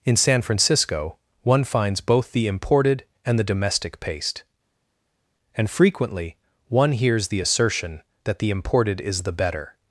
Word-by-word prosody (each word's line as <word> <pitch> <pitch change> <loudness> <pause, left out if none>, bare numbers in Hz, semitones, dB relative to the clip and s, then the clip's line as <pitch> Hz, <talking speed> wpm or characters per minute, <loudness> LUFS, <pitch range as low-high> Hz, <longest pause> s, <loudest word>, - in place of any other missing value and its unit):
In 125 - +2
San 130 +1 +5
Francisco 105 -3 +2 0.3
one 130 +3 +4
finds 100 -5 -1
both 120 +3 +1
the 115 -3 0
imported 135 +8 +1 0.2
and 120 -1 +1
the 110 - +1
domestic 100 -1 -2
paste, - - -5 1.1
and 110 -2 0
frequently 110 - +1 0.3
one 135 +5 +3
hears 115 -6 +1
the 100 -3 -3
assertion 90 -5 0 0.2
that - - -3
the 110 -1 -1
imported 100 +1 0
is 95 -3 -3
the 95 -1 -5
better. 85 - -5
110 Hz, 145 wpm, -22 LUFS, 95-125 Hz, 1.1 s, San